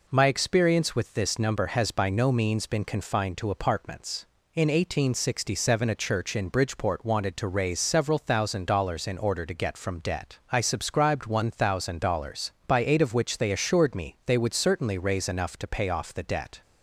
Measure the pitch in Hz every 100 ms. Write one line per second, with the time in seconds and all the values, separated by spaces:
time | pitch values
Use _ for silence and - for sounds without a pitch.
0 | _ 131 139 135 - 185 170 170 156 120
1 | - - 95 - 110 107 92 123 104 -
2 | 95 98 131 123 110 110 - 110 98 104
3 | - 107 95 87 107 95 - 110 - -
4 | - - - _ _ - 156 151 180 -
5 | 135 120 - - - 98 - 113 117 104
6 | - 98 - 110 92 123 131 - 107 87
7 | 110 107 98 - 101 95 92 87 - 165
8 | 143 156 - 113 107 101 90 101 95 82
9 | - 90 104 87 82 87 85 - - 87
10 | 95 80 - - _ 123 - 113 - 151
11 | 151 147 110 110 110 - 107 95 - 85
12 | 95 85 71 - - _ - 127 120 156
13 | 139 117 113 - 110 98 - 180 151 101
14 | 73 - - 123 117 - 180 190 120 92
15 | 98 98 95 92 87 - - - 98 85
16 | - - 85 85 76 - _ _